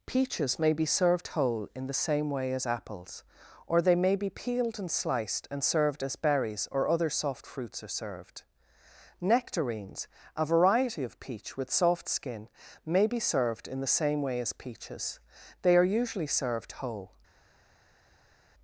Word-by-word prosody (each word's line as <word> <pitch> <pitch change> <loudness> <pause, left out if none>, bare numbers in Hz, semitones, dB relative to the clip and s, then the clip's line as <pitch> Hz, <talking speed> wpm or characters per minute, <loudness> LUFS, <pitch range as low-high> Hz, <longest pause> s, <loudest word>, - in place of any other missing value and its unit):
Peaches 255 - 0
may 155 -1 +4
be 160 +1 0
served 175 +2 +3
whole 120 -8 0
in 130 0 -6
the 135 - -6
same 150 +1 +1
way 130 -2 -2
as 130 0 -2
apples, 110 -6 -6 0.4
or 170 +1 +4
they 180 0 +5
may 185 +2 +3
be 200 0 -3
peeled 245 0 -3
and 185 -3 -5
sliced 115 -9 -1
and 140 -1 -5
served 150 -2 +3
as 135 0 -2
berries 135 -9 0
or 135 0 +1
other 165 -1 +2
soft 140 -3 -2
fruits 120 -6 -8
are - - -5
served. - - -8 0.8
Nectarines, 165 - 0 0.3
a 155 - +2
variety 185 - +4
of 120 - -8
peach 120 -3 -10
with 135 -1 -4
soft 175 -1 +3
skin, 115 -4 -3 0.4
may 185 +6 +4
be 240 +1 -2
served 125 - 0
in 135 0 -5
the 135 - -4
same 150 0 +3
way 130 -3 -2
as 120 -2 -1
peaches. 120 -4 -7 0.4
They 180 -1 +7
are 175 - +8
usually 200 -3 0
served 120 -5 -1
whole. 110 -7 -8
150 Hz, 160 wpm, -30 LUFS, 125-175 Hz, 0.8 s, are